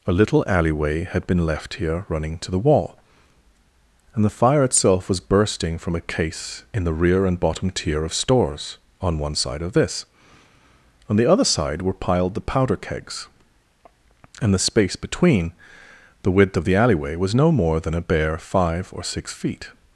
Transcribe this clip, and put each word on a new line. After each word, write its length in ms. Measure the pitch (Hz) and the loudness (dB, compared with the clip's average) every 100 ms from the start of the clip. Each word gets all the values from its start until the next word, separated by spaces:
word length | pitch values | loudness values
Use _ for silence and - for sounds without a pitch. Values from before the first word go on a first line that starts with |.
| - | 0
A 120 | 87 | 2
little 240 | 107 147 - | 4 2 2
alleyway 560 | 92 80 78 76 78 | 0 2 0 -2 -2
had 240 | - 90 - | -4 -4 0
been 180 | 90 | 0
left 300 | 82 76 - | 0 -2 -8
here 320 | - 82 82 - | -6 -4 -4 -4
running 300 | 80 78 80 | -6 -6 -8
to 100 | - | -6
the 160 | 92 | -2
wall, 320 | 131 135 80 - _ _ _ _ _ _ _ _ _ _ _ | 2 2 0 -12 _ _ _ _ _ _ _ _ _ _ _
and 100 | - | -2
the 100 | 104 | -2
fire 280 | - 120 147 | 2 2 4
itself 440 | 127 - 110 92 - | 2 4 4 2 0
was 120 | 92 | -4
bursting 580 | - 98 104 - 87 82 | 2 2 2 -2 -4 -4
from 180 | - | -4
a 60 | 82 | -6
case 640 | - - 80 - - - - | -4 -4 -4 -6 -14 -14 -8
in 120 | 110 | -4
the 80 | 85 | -2
rear 300 | 80 87 92 95 | 2 2 4 2
and 120 | 87 | 2
bottom 300 | 82 78 92 | 0 0 -4
tier 340 | - - 76 | -4 -4 -4
of 100 | 80 | -4
stores 640 | - - 127 80 73 - - _ _ | -4 2 2 2 -4 -12 -16 _ _
on 200 | 90 78 | -4 -2
one 160 | 73 | -4
side 260 | 76 69 71 | -4 -4 -6
of 120 | 85 | -2
this; 320 | 160 117 - - _ _ - _ _ _ _ _ _ - | 0 0 -4 -12 _ _ -20 _ _ _ _ _ _ -2
on 100 | 107 | 2
the 100 | 120 | 4
other 160 | 208 | 4
side 400 | 262 - 71 78 | 4 0 -2 -2
were 100 | 92 | -4
piled 400 | - - 90 92 | -4 0 0 0
the 80 | 98 | -4
powder 340 | - 135 131 | -4 -2 0
kegs 520 | 90 - 62 - - - _ _ _ _ _ - _ _ _ - - | -2 -4 -10 -10 -14 -14 _ _ _ _ _ -20 _ _ _ -20 -4
and 140 | 107 | 0
the 40 | 95 | 2
space 360 | - 117 95 | 2 2 2
between, 580 | - - - 180 110 82 - - - - - - _ | -2 -10 2 4 4 0 -8 -20 -20 -20 -20 -20 _
the 80 | 101 | 0
width 260 | 92 95 95 | 4 4 2
of 80 | |
the 100 | 82 | 0
alleyway, 400 | 92 120 85 71 | 2 4 2 -2
was 200 | 82 95 | -4 0
no 160 | 120 160 | 2 4
more 280 | 147 82 80 | 4 2 0
than 140 | 80 | 0
a 80 | 85 | -4
bare 380 | - 82 78 78 | 0 0 0 -4
five 520 | - 98 85 85 90 | -2 0 0 -2 -8
or 120 | - | -10
six 280 | - - - | -8 -8 -10
feet. 380 | - 147 - - - _ | -8 -8 -6 -14 -20 _